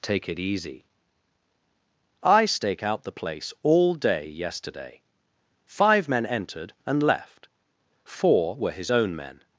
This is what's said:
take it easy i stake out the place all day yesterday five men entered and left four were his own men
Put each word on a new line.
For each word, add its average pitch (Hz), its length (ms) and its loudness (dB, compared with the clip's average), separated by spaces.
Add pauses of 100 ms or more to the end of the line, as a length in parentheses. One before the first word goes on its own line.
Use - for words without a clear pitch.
take 101 260 -4
it 85 120 -6
easy 87 460 -6 (1400)
i 214 220 6
stake 104 380 -2
out 107 200 -4
the - 80 -8
place 78 420 -8 (100)
all 175 300 4
day 95 340 0
yesterday 78 760 -8 (640)
five 208 440 2
men 120 180 2
entered 101 480 -6 (120)
and 147 160 0
left - 460 0 (560)
four 101 520 2
were 98 160 -2
his 90 200 -6
own 110 260 2
men 69 260 -12 (160)